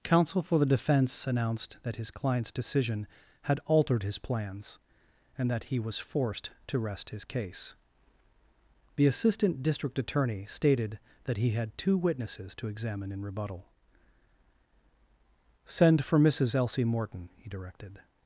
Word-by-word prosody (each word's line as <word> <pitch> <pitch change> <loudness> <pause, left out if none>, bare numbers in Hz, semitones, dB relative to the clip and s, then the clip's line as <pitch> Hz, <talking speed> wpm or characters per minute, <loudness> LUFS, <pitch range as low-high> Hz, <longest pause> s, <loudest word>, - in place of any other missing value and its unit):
Counsel 170 +2 +4
for 170 -1 +2
the 145 - +5
defense 135 -1 +3
announced 115 -3 -2
that 115 -3 -5
his 115 -1 -5
client's 125 -4 -1
decision 115 -4 -1 0.4
had 145 0 +1
altered 150 -8 +4
his 100 0 -3
plans 105 -3 -6 0.6
and 125 -2 0
that 120 -2 -2
he 130 -3 -2
was 110 -2 -4
forced - - -3 0.2
to 135 - -1
rest 105 -5 -6
his 105 -1 -7
case. 115 -9 -7 1.2
The 145 - +6
Assistant 185 - +2
District 145 -3 -1
Attorney 120 -6 -1
stated 115 -6 +1 0.3
that - - -2
he 120 +3 +2
had 110 -1 -4
two 195 +1 +2
witnesses 125 - -3
to 115 - -7
examine 105 -2 -6
in 100 0 -8
rebuttal. 100 -2 -8 2.0
"Send 160 -4 +6
for 160 - +3
Missus 145 -5 +5
Elsie 125 0 +1
Morton," 110 -6 -3
he - - -21
directed. 95 0 -13
120 Hz, 140 wpm, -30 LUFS, 105-140 Hz, 2.0 s, The